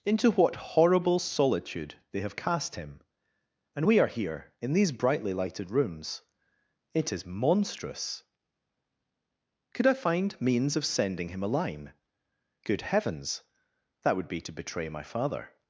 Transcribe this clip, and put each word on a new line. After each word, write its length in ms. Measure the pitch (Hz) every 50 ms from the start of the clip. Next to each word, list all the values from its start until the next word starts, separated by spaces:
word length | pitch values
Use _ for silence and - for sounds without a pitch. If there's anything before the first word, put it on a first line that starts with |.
| _
Into 280 | 202 220 214 - 240
what 240 | - - 170 - -
horrible 640 | - - - - 160 165 175 185 180 175 180 180
solitude 760 | 180 - - - - 143 135 107 87 - - - 87 76 73 - _ _ _
they 100 | - 98
have 160 | 98 101 -
cast 400 | - - 180 170 160 - - -
him! 260 | - 80 73 71 69 _ _ _ _ _ _ _ _ _ _ _ _ _ _ _
And 120 | 139 156
we 120 | 202 226
are 100 | 208 139
here, 440 | 104 - 117 104 82 78 76 - - _ _
in 140 | 120 127 151
these 180 | 190 208 170
brightly 420 | 127 110 123 127 147 143 113 101 92
lighted 380 | 92 92 92 - - 98 87
rooms. 500 | 104 135 135 101 82 78 80 - - - _ _ _ _ _ _ _ _ _ _ _ _ _ _ _
It 200 | 160 151 - 101
is 120 | 87 -
monstrous! 960 | 87 90 101 123 143 180 208 202 - - - - 71 - - - - - - _ _ _ _ _ _ _ _ _ _ _ _ _ _ _ _ _ _ _ _ _ _ _ _ _ _ _ _ _ _ _
Could 140 | - 226
I 60 | 269 262
find 460 | 262 - 170 165 175 190 196 - -
means 360 | 120 127 123 120 127 143 147
of 80 | 156 143
sending 460 | - - - 107 98 92 82 87 85
him 120 | 90 95
a 60 | 98
line? 460 | 104 120 151 180 120 78 76 73 71 - _ _ _ _ _ _ _ _ _ _ _ _ _ _
Good 160 | - 214 -
heavens! 640 | - - 190 208 - - 82 71 69 - - - _ _ _ _ _ _ _ _ _ _ _ _
That 160 | _ 147 101
would 100 | 92 90
be 140 | - 87 82
to 100 | - -
betray 380 | 80 76 78 - - 90 82 80
my 120 | 78 76
father. 500 | 76 - - 120 127 143 101 - - - _ _ _